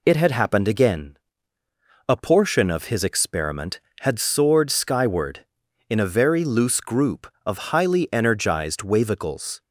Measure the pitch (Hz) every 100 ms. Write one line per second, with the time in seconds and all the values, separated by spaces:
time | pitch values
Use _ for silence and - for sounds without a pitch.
0 | - 160 170 120 104 104 101 107 123 82
1 | 73 _ _ _ _ _ _ _ _ _
2 | - 127 - 175 208 - 95 82 - 107
3 | 92 - - 87 78 73 80 - _ -
4 | - 117 - - 147 156 147 - - 127
5 | 127 87 71 - _ _ _ _ _ 110
6 | 98 98 139 165 160 113 123 - - 120
7 | 143 80 - _ - 98 - 156 185 180
8 | 165 117 117 107 101 80 78 - 98 107
9 | 110 104 82 69 - - _